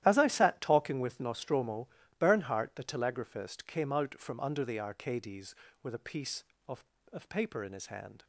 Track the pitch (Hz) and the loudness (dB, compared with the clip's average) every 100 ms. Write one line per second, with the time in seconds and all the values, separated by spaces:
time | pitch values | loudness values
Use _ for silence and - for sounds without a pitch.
0 | 196 214 294 - 180 - - 151 143 135 | 6 6 4 6 4 4 4 4 4 -2
1 | 123 - 123 113 - 143 117 110 123 _ | -2 -2 -4 -4 0 0 2 -6 -10 _
2 | _ _ 165 214 143 110 113 - 127 135 | _ _ 4 6 4 0 0 -6 -8 -2
3 | 120 123 113 110 98 - - 160 143 143 | -2 -2 -8 -8 -8 -10 -8 -4 0 0
4 | 143 - - 117 135 147 123 110 104 101 | -2 -6 -10 -4 -2 -2 -2 -2 -6 -6
5 | - 120 107 98 95 - - _ 135 113 | -4 -4 -6 -12 -14 -20 -20 _ -10 -8
6 | - 156 131 - _ _ - 131 _ _ | -8 -8 -8 -10 _ _ -14 -14 _ _
7 | _ 202 - 196 226 120 98 95 - 101 | _ -16 -6 -4 -2 -4 -8 -10 -10 -12
8 | 104 104 | -12 -16